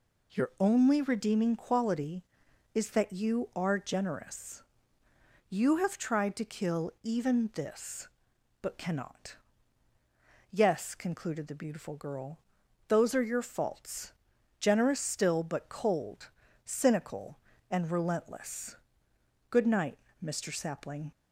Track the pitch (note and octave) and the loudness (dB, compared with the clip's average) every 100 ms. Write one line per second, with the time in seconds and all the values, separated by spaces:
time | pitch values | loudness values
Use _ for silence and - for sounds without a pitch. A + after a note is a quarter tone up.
0 | _ _ _ - B2+ _ G3 A#3+ B3+ D4 | _ _ _ -2 -2 _ 4 6 6 6
1 | C#4 A#3 G#3+ A3 A#3 A3+ - B3 A#3 D#3+ | 2 0 2 2 2 0 0 0 2 -2
2 | D3 F3+ _ _ _ _ _ A3 G#3 A3 | -4 -8 _ _ _ _ _ -4 0 0
3 | G3+ F#3 A3 A#3 B3 - F#3 G3+ - F#3 | 0 -2 0 0 -2 -2 0 0 0 -2
4 | F#3+ C3+ - - - - _ _ _ _ | -2 -4 -10 -14 -14 -18 _ _ _ _
5 | _ _ _ _ _ F#3+ B3+ D#4+ G4 - | _ _ _ _ _ 0 2 4 2 -2
6 | - G#3+ G3+ G3 A3 - F#3 E3+ D#3+ _ | -2 0 0 -2 -8 -2 -2 0 -4 _
7 | A3+ A#3 B3+ A#3+ A3 - C3+ - - - | -4 -2 2 2 2 -4 -8 -10 -14 -14
8 | - _ _ _ _ _ - - F3+ D#3 | -16 _ _ _ _ _ -8 -6 -4 -4
9 | - - - - _ _ _ _ _ _ | -6 -14 -20 -20 _ _ _ _ _ _
10 | _ _ _ - _ F#3 G#3 E3 - - | _ _ _ -20 _ 4 4 4 -6 -8
11 | F3+ E3 F3 D#3 D3 D3 D#3 D3+ - C#3+ | -6 -4 -6 -6 -8 -10 -10 -10 -12 -10
12 | D3 C#3 C3+ D#3+ _ _ _ _ _ G#3+ | -8 -8 -8 -14 _ _ _ _ _ 4
13 | A#3 C4 A3+ A#3+ A#3 - C3+ - - - | 4 2 0 -2 -2 -4 -4 -6 -12 -12
14 | - _ _ _ _ _ G#3 G#3 B3+ C#4 | -12 _ _ _ _ _ 2 4 4 2
15 | - - F#3+ E3 E3 E3 - - A3+ E3 | -4 0 2 2 0 -6 -6 -2 0 0
16 | G#2 - - _ _ _ - - C4 G#3 | -4 -12 -20 _ _ _ -12 2 4 4
17 | - G2 G2 C#3+ _ _ _ F3+ E3 F3 | 0 -10 -10 -16 _ _ _ -2 0 0
18 | E3+ E3+ - - - - - - _ _ | 0 -2 -4 -14 -12 -12 -12 -16 _ _
19 | _ _ _ _ _ A#3+ A3+ G#3+ C#3+ - | _ _ _ _ _ 2 4 2 0 -6
20 | _ _ D#3+ C#3+ - - D#3+ C#3 - D3 | _ _ -8 -8 -8 -8 -8 -8 -8 -8
21 | D3+ _ _ | -10 _ _